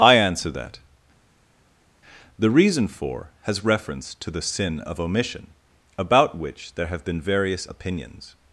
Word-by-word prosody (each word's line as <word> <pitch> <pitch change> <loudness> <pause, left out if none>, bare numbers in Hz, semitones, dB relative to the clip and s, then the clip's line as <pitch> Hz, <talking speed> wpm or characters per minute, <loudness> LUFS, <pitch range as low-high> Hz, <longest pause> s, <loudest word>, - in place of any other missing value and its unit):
I 125 - +12
answer 100 -7 +3
that, 65 +1 -10 1.6
The 110 0 +3
reason 170 - +5
for 60 - -8
has 100 -2 -3
reference 110 - -1
to - - -10
the - - -6
sin 85 -7 -2
of - - -9
omission, 105 +9 -2 0.5
about - - +5
which - - -10
there 85 - -3
have 90 -2 -7
been 85 -3 -4
various 95 -1 0
opinions. 90 -8 -10
95 Hz, 140 wpm, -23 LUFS, 85-110 Hz, 1.6 s, I